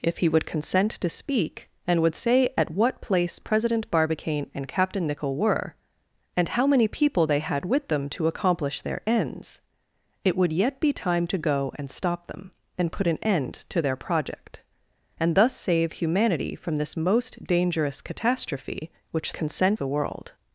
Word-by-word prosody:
If 170 0 -1
he 170 - +4
would 160 0 +3
consent 185 +6 +1
to 175 - -2
speak, 220 - -2 0.2
and 175 -2 +3
would 165 0 +3
say 250 +2 +4
at - - +2
what 220 +9 +1
place 175 -3 0
President 225 0 0
Barbicane 160 -2 0
and 140 -1 -6
Captain 185 +2 0
Nicholl 145 -2 -3
were, 215 +7 0 0.6
and 180 -1 +2
how 245 +2 +2
many 270 -5 +5
people 215 - +2
they 145 -1 +3
had 145 +1 -2
with 280 +9 0
them 145 -2 -1
to 160 +3 -1
accomplish 165 -4 0
their - - -5
ends, 225 +1 -2 0.6
it 185 -3 +3
would 180 -3 +3
yet 245 - +1
be 300 -3 +3
time 175 -7 0
to 185 +3 -1
go 140 -4 0
and 140 -2 -7
stop 175 +2 -3
them 185 0 -12 0.3
and 170 -2 0
put 195 - -2
an 165 -2 +2
end 180 - 0
to 170 - 0
their 135 -3 0
project, 125 - -4 0.6
and 165 0 +2
thus 220 +7 +5
save 165 -3 +1
humanity 190 +8 +1
from 160 -3 -4
this 150 +2 0
most 230 +9 0
dangerous 175 -5 +1
catastrophe 170 - -3 0.2
which 160 -1 -2
consent 185 +7 +1
the 135 - -4
world. 145 +1 -3
175 Hz, 175 wpm, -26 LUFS, 155-215 Hz, 0.6 s, many